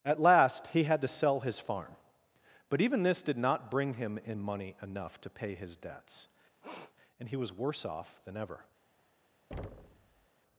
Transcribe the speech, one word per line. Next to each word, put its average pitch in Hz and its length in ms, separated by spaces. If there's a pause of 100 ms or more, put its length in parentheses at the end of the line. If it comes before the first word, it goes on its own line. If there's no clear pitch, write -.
At 151 160
last 156 480
he 165 160
had 151 180
to 135 60
sell 139 340
his 120 180
farm, 95 360 (720)
but 143 120
even 240 220
this 180 180
did 139 160
not 127 340
bring 135 240
him 110 240
in 107 200
money 101 420
enough 98 400
to - 80
pay 104 240
his 87 220
debts, - 520 (920)
and 117 100
he 131 60
was 120 160
worse 127 340
off 85 380
than 95 120
ever. 95 300 (1900)